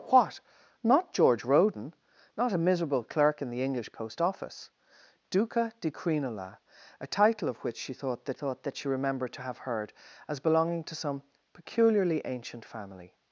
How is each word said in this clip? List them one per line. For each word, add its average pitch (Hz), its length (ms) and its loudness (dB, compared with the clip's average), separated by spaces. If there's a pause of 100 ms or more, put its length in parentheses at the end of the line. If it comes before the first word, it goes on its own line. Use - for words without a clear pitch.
What! 220 340 4 (440)
not 262 300 4
George 127 320 4
Roden! 143 480 2 (420)
Not 240 180 0
a 185 40 0
miserable 165 460 2
clerk 147 380 2
in 131 80 -4
the 120 140 -2
English 131 280 -4
Post - 300 -10
Office! - 500 -4 (580)
Duca 226 500 0
di 160 120 -4
Crinola; 120 680 -4 (420)
a 151 80 -10
title 214 400 2
of 123 160 -2
which 120 140 -2
she - 160 -10
thought 127 320 -6
that 131 140 -4
thought 135 300 -6
that 143 140 -6
she - 120 -6
remembered 135 460 -2
to - 80 -14
have 127 160 -8
heard 110 340 -6 (360)
as 147 120 -6
belonging 165 440 2
to - 120 -12
some 139 260 -6 (320)
peculiarly 208 680 2
ancient 123 400 -8
family! 95 500 -14 (180)